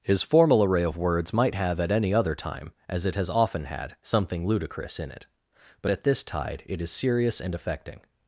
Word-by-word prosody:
His 100 -1 +2
formal 155 -8 +6
array 95 -3 +3
of 85 -1 -2
words 85 -1 0
might 120 -1 +2
have 90 -2 -1
at 85 +3 -1
any 105 -2 +2
other 110 -9 +2
time, - - -9 0.2
as 90 +1 -3
it 95 - -1
has 95 -3 -2
often 110 -9 +1
had, - - -9
something 90 -5 -1
ludicrous 110 0 -3
in - - -7
it, - - -17 0.5
but - - 0
at 100 -1 0
this 140 -1 +3
tide - - -6
it - - -6
is 85 0 -3
serious 120 -1 +2
and 90 -1 -5
affecting. 85 - -7
95 Hz, 210 wpm, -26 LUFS, 85-110 Hz, 0.5 s, formal